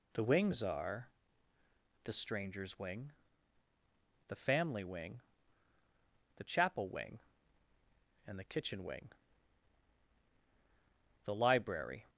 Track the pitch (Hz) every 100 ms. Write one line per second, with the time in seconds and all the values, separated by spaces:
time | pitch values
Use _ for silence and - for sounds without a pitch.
0 | _ - 110 160 202 139 98 73 87 104
1 | 127 _ _ _ _ _ _ _ _ _
2 | - - - 107 98 98 95 - 92 101
3 | 143 - _ _ _ _ _ _ _ _
4 | _ _ - 104 - 143 170 110 90 90
5 | 85 120 - _ _ _ _ _ _ _
6 | _ _ _ - - - 180 - 98 76
7 | 52 - - _ _ _ _ _ _ _
8 | _ _ - 98 95 160 - 101 87 65
9 | - - _ _ _ _ _ _ _ _
10 | _ _ _ _ _ _ _ _ _ _
11 | _ _ - 104 120 127 104 85 64 67
12 | -